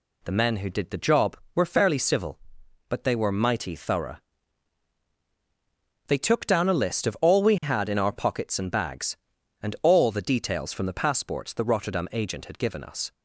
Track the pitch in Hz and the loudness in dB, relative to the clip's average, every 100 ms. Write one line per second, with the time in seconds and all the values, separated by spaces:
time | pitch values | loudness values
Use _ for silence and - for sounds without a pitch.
0 | _ _ - 98 117 107 98 95 90 87 | _ _ -4 0 0 0 -2 -4 -4 -4
1 | - 151 104 - - - 175 - 196 139 | 2 4 2 -4 -4 -2 2 4 2 2
2 | - 131 85 - - - - - _ - | 0 0 -2 -10 -16 -20 -20 -20 _ -4
3 | 131 120 107 98 120 117 - 80 - 92 | 0 0 0 2 2 0 -4 -8 -2 -2
4 | 69 71 _ _ _ _ _ _ _ _ | -2 -10 _ _ _ _ _ _ _ _
5 | _ _ _ _ _ _ _ _ _ _ | _ _ _ _ _ _ _ _ _ _
6 | - 143 - 233 - 175 180 175 95 - | -2 0 2 0 2 2 2 2 0 0
7 | 117 104 165 196 208 202 143 120 101 104 | -4 2 4 6 4 2 0 -2 0 0
8 | 98 - 110 - - - 92 107 80 65 | 0 0 -2 -2 -6 -4 -2 -2 -4 -6
9 | - - _ _ _ _ 107 - 160 180 | -10 -10 _ _ _ _ -8 0 4 6
10 | 120 101 90 123 - 87 71 - 95 90 | 4 0 -2 -2 0 -4 -4 -4 -4 -2
11 | 151 135 - 73 - - 113 107 - 90 | -2 -2 -4 -6 -6 -4 0 0 0 -4
12 | 85 113 104 71 - 87 117 76 62 - | -4 -4 -4 -6 -12 -6 -4 -4 -12 -10
13 | - _ | -10 _